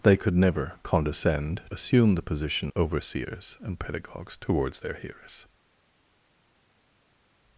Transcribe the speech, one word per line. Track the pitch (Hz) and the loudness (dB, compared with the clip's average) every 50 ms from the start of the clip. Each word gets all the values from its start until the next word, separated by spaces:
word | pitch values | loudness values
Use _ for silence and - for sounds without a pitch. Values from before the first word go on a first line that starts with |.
| - | 8
They | 107 98 | 6 6
could | - - 107 87 | 6 4 2 4
never | 90 95 92 80 80 67 92 - - | 6 4 4 4 2 -4 -4 -8 -12
condescend | - - - 85 76 76 76 - - 87 78 71 73 76 92 - - - | -4 0 0 2 2 0 -2 0 2 2 0 0 -2 -4 -6 -6 -8 -8
assume | 101 - - - - 123 117 110 95 | -6 -6 -2 4 4 6 6 6 4
the | 85 | 2
position | - - 80 73 76 73 - - - 71 - | -2 -4 -4 -4 -4 -4 -4 -4 -6 -4 0
overseers | - 85 76 82 73 - - - - 64 - 110 - - - - - | 0 0 0 0 -2 -2 -2 -4 -4 -6 -8 -10 -8 -8 -8 -8 -8
and | 240 - 90 - | -8 -10 -8 -6
pedagogues | - - 78 82 - - - - 90 - - | -6 -6 -6 -8 -10 -12 -14 -14 -12 -12 -12
towards | - - - 92 76 67 65 - - | -10 -2 0 0 0 0 -2 -4 -8
their | - 82 82 | -8 -8 -10
hearers. | - - - - - - - - - - _ _ _ _ _ _ _ _ _ _ _ _ _ _ _ _ _ _ _ _ _ _ _ _ _ _ _ _ _ _ _ _ _ _ _ _ _ _ _ _ _ _ | -8 -12 -14 -16 -16 -12 -10 -10 -10 -10 _ _ _ _ _ _ _ _ _ _ _ _ _ _ _ _ _ _ _ _ _ _ _ _ _ _ _ _ _ _ _ _ _ _ _ _ _ _ _ _ _ _